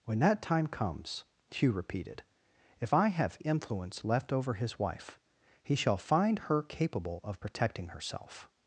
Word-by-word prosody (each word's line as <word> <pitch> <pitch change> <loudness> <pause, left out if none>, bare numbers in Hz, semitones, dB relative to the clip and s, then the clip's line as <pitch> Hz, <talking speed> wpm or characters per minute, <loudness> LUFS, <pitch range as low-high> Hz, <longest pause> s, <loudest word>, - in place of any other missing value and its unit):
"When 110 -3 -1
that 210 +5 +6
time 165 -2 +2
comes," 105 - -4 0.3
Hugh 135 - +4
repeated, 95 -3 -6 0.6
"if 120 - -4
I 210 +2 +7
have 170 -6 0
influence 120 - -3
left 120 +6 +1
over 130 -1 +1
his 115 -2 -4
wife, - - -4 0.5
he 145 - +2
shall 105 -7 +3
find 195 - +4
her 150 -1 +1
capable 105 - -3
of 105 -3 -7
protecting - - -2
herself. - - -9
130 Hz, 150 wpm, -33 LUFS, 105-160 Hz, 0.6 s, I